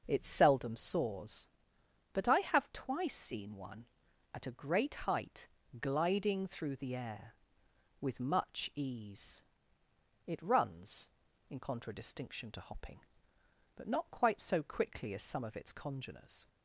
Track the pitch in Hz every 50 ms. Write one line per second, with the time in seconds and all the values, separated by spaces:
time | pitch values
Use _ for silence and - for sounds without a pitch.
0 | - - 143 127 - - - - 170 151 139 127 - 117 113 - - - - 175
1 | 135 110 101 92 87 - - - - _ _ _ _ _ _ _ _ _ _ _
2 | _ _ _ 196 190 240 262 381 381 - - 285 - - - - - - 262 330
3 | 370 294 - - - - - 107 101 104 104 98 95 98 101 117 117 _ _ _
4 | _ _ _ _ _ _ - - - 135 120 - - 139 165 202 269 294 - -
5 | - - 175 123 - - _ - - - _ _ _ _ - 117 - 147 135 151
6 | 165 175 196 202 190 208 196 190 190 185 - - 160 143 139 - 139 127 123 123
7 | 123 117 104 104 - 110 - _ _ _ _ _ _ _ _ _ _ _ _ _
8 | - 135 120 - 123 135 175 185 - _ - - - - _ 147 143 135 123 117
9 | 107 104 98 - - - - - - _ _ _ _ _ _ _ _ _ _ _
10 | _ _ _ _ _ - 165 - 160 180 247 233 135 101 85 85 90 - - -
11 | - - _ _ _ _ _ _ _ _ 147 131 - - 127 117 - - 101 -
12 | - - - - 131 - - - - 107 - - - - - - - - - -
13 | - _ _ _ _ _ _ _ _ _ _ _ _ _ _ - - 190 247 302
14 | - _ - - - 226 - - - - 196 165 147 - - - - - - -
15 | - 110 98 95 - - - 143 120 110 - - - - - - - 147 139 135
16 | 123 - 71 57 - - - - - _ _ _